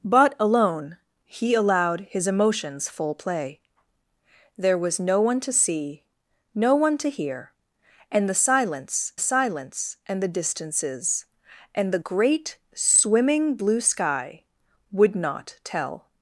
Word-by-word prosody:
But 270 Hz, +6 st, +5 dB
alone 195 Hz, -8 st, +1 dB, 0.3 s
he 230 Hz, +3 st, -3 dB
allowed 190 Hz, -4 st, +1 dB
his 190 Hz, -1 st, -3 dB
emotions 195 Hz, -8 st, 0 dB
full 150 Hz, -2 st, -6 dB
play. 155 Hz, -5 st, -7 dB, 1.0 s
There 190 Hz, -2 st, +2 dB
was 175 Hz, 0 st, -2 dB
no 190 Hz, +2 st, +1 dB
one 245 Hz, +3 st, +2 dB
to 260 Hz, -1 st, -6 dB
see, 155 Hz, -, +1 dB, 0.5 s
no 235 Hz, +5 st, +3 dB
one 305 Hz, +1 st, +2 dB
to 295 Hz, -1 st, -2 dB
hear, 140 Hz, -, -8 dB, 0.6 s
and 205 Hz, -1 st, +1 dB
the 190 Hz, -, -2 dB
silence 260 Hz, +6 st, +1 dB
silence 245 Hz, -, -2 dB
and 195 Hz, 0 st, -5 dB
the -, -, +1 dB
distances, 160 Hz, -7 st, -2 dB, 0.5 s
and 195 Hz, -2 st, -2 dB
the 185 Hz, -, +1 dB
great, 270 Hz, -, -1 dB, 0.2 s
swimming 280 Hz, +7 st, +5 dB
blue 215 Hz, +1 st, 0 dB
sky -, -, -1 dB, 0.5 s
would 205 Hz, +1 st, +4 dB
not 175 Hz, -5 st, -6 dB
tell. -, -, -7 dB
200 Hz, 125 wpm, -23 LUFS, 170-245 Hz, 1.0 s, But